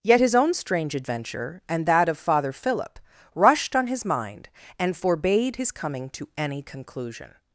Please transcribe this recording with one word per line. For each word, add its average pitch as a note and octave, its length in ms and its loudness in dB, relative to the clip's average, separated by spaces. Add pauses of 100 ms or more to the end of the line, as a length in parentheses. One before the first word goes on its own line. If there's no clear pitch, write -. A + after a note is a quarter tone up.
Yet A#3 180 6
his B3 140 4
own D4 200 4
strange D#3+ 400 -2
adventure, B2+ 720 -6
and E3 160 -2
that E3+ 240 4
of D#3 80 -2
Father C#3+ 360 0
Philip, - 460 -4 (360)
rushed B3+ 420 4
on C4 100 2
his B3 200 -6
mind, A2+ 420 -4 (300)
and F3+ 180 -2
forbade F#3+ 600 0
his - 180 -6
coming C3+ 380 -8
to - 260 -12
any C#3+ 260 -4
conclusion. B2 760 -12 (180)